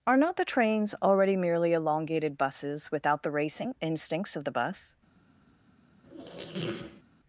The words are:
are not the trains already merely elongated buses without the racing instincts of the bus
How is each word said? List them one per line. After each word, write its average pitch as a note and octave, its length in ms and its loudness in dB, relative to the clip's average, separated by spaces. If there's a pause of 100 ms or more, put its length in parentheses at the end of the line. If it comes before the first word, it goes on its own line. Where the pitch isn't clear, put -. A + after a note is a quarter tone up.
are B3+ 100 6
not E4 180 4
the F4+ 100 2
trains A3 580 2
already G3 320 6
merely E3+ 380 2
elongated D#3 640 0
buses C#3+ 540 -4
without D3 320 0
the E3 80 -4
racing D3 500 -2
instincts D#3+ 560 -2
of D3+ 80 -6
the C#3+ 80 -2
bus B2+ 440 -4 (2250)